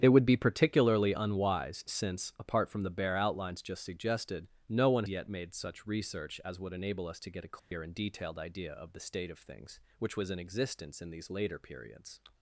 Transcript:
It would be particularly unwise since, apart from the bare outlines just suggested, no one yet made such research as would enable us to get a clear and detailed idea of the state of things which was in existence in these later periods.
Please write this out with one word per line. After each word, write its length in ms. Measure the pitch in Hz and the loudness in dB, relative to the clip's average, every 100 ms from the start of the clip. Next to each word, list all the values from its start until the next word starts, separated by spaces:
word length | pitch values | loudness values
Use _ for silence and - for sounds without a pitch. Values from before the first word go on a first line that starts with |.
It 80 | 131 | 10
would 160 | 135 | 10
be 100 | 123 | 8
particularly 760 | 123 123 - 160 151 117 110 101 | 6 4 4 4 6 6 6 4
unwise 720 | 95 107 101 98 90 65 - | 2 0 2 4 2 -2 -8
since, 480 | - - 101 92 - - | -8 -4 -2 -2 -8 -10
apart 320 | - 113 95 | 0 2 2
from 100 | 104 | -2
the 80 | 95 | -2
bare 260 | 87 95 | -2 0
outlines 460 | 95 104 82 92 92 | 2 0 0 -4 -6
just 220 | - 92 | -8 -8
suggested, 640 | - 87 113 113 - 87 92 _ - | -8 -4 -2 -2 -2 -8 -8 _ -2
no 220 | 110 131 | 4 6
one 140 | 123 101 | 4 2
yet 220 | 92 92 | -4 -4
made 240 | 92 87 | -6 -8
such 320 | - 92 80 | -8 -10 -8
research 560 | - 107 98 85 76 - | -4 -4 -2 -8 -8 -8
as 160 | 90 90 | -8 -8
would 140 | 92 | -8
enable 340 | 90 98 95 85 | -4 -4 -2 -4
us 120 | 82 | -8
to 120 | 98 | -10
get 140 | 87 | -10
a 40 | 90 | -10
clear 360 | - _ 85 | -14 _ -8
and 100 | 80 | -6
detailed 460 | 85 104 - 85 80 | -4 -4 -4 -8 -6
idea 320 | 82 90 82 | -8 -6 -8
of 220 | 71 82 | -8 -12
the 80 | - | -12
state 300 | - 98 90 | -8 -6 -6
of 80 | 80 | -10
things 420 | - 60 69 - _ _ | -14 -14 -14 -18 _ _
which 160 | 110 | -4
was 160 | - 95 | -2 -2
in 80 | 90 | -4
existence 600 | 87 101 131 - 76 - | -4 -2 -2 -4 -12 -10
in 100 | 85 | -10
these 180 | 82 80 | -10 -8
later 300 | 95 104 76 | -4 -2 -4
periods. 640 | - 65 55 - - - - _ | -12 -14 -14 -16 -18 -20 -20 _